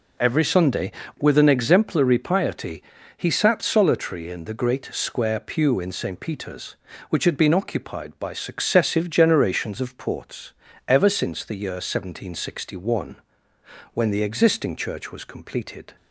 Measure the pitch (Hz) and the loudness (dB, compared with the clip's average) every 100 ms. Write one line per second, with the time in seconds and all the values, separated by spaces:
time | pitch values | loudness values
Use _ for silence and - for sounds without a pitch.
0 | _ _ 120 131 156 185 156 98 95 - | _ _ 2 2 2 4 4 2 -4 -8
1 | - _ 147 139 147 131 117 185 214 160 | -18 _ 4 6 6 4 4 4 4 2
2 | 127 123 - 190 135 - 90 80 _ - | 4 2 2 0 0 -4 -8 -8 _ -20
3 | - _ 170 - 214 226 - 220 185 123 | -20 _ -2 2 2 2 0 2 4 2
4 | - 90 82 90 85 113 123 131 - - | -2 -8 -8 -8 -8 -2 -2 -2 -6 -8
5 | - - 110 110 - - 147 104 90 - | -6 -2 0 -2 -4 0 2 2 -2 -6
6 | 113 92 - 147 - 69 - - _ - | -6 -6 -8 -8 -10 -12 -14 -18 _ -20
7 | - 151 175 147 151 175 - - - 85 | -4 0 2 4 4 4 0 -8 -6 -10
8 | 78 _ 92 90 - - - 185 - 165 | -10 _ -8 -8 -10 -8 2 2 4 -2
9 | 175 160 165 156 104 - 107 101 127 - | 0 4 6 6 4 0 -6 -6 -8 -6
10 | - 76 - - - _ _ - - 135 | -6 -6 -8 -18 -20 _ _ -20 2 4
11 | 196 - 104 80 - 101 98 90 - 113 | 4 2 -4 -4 -8 -6 -6 -6 -4 -6
12 | 92 85 98 85 - - - 92 98 113 | -6 -10 -10 -8 -10 -10 -12 -8 -2 -2
13 | 69 67 _ _ _ _ _ - - - | -4 -12 _ _ _ _ _ -20 -10 -2
14 | 113 101 104 113 226 - 98 80 - 78 | 0 0 -2 2 2 2 -6 -6 -8 -8
15 | - 82 - 87 82 127 - - - - | -10 -14 -14 -16 -8 -8 -8 -14 -18 -20
16 | _ | _